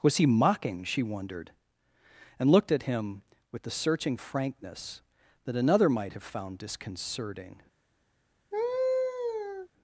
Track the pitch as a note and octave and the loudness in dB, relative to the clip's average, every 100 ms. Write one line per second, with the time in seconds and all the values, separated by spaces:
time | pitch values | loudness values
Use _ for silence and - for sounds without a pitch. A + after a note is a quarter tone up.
0 | D3+ - D3 A2+ D3 G#3 A#2 F2+ F2+ - | 4 6 6 8 6 4 -4 -6 -4 -4
1 | A2 G#2 F#2+ F2+ D#2+ _ _ _ _ _ | -2 -4 -6 -10 -12 _ _ _ _ _
2 | _ - - - C3 F#3 - D3 - A#2+ | _ -20 -20 0 6 6 6 -2 0 -4
3 | G#2 G2 _ _ _ A#2+ - - D#3 D#3+ | -4 -10 _ _ _ -10 -8 -2 0 0
4 | D#3 A#2+ - C#3 C3+ - F#2 - - - | -2 -4 -4 -4 -4 -6 -14 -12 -14 -16
5 | _ _ _ _ - B2 B2+ G3+ F3+ A#2 | _ _ _ _ -6 2 4 6 6 4
6 | G2+ G2+ - A2 F#2+ F#2 G#2+ - - F#2 | -2 -10 -10 -10 -8 -10 -12 -10 -10 -10
7 | - - G#2+ F#2+ F#2 F#2+ _ _ _ _ | -8 -8 -8 -10 -14 -18 _ _ _ _
8 | _ _ _ _ _ G#4 A#4+ B4+ C5 C5 | _ _ _ _ _ -4 -2 0 0 2
9 | B4+ B4+ A#4+ A4 G4+ G4 F#4 _ | 0 -2 -4 -4 -6 -10 -14 _